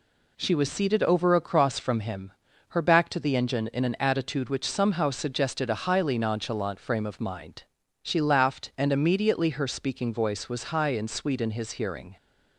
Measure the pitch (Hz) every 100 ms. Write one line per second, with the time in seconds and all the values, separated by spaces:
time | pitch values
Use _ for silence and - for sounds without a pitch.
0 | _ _ _ _ - 156 143 - 196 208
1 | 143 175 180 175 - 165 139 - - 117
2 | 107 98 95 _ _ _ _ 175 160 165
3 | 165 160 147 131 123 117 110 - 127 -
4 | 135 135 - 139 127 135 - - 202 170
5 | 151 131 147 131 131 - 120 107 - 185
6 | 160 120 113 107 - 110 101 98 - 113
7 | 107 - 107 90 80 - - _ _ _
8 | - 165 151 139 131 - - - 143 139
9 | 156 190 214 - 165 143 135 - 139 127
10 | 120 113 110 104 - 120 - 160 151 120
11 | 110 - 151 127 113 110 113 - 104 76
12 | 92 98 _ _ _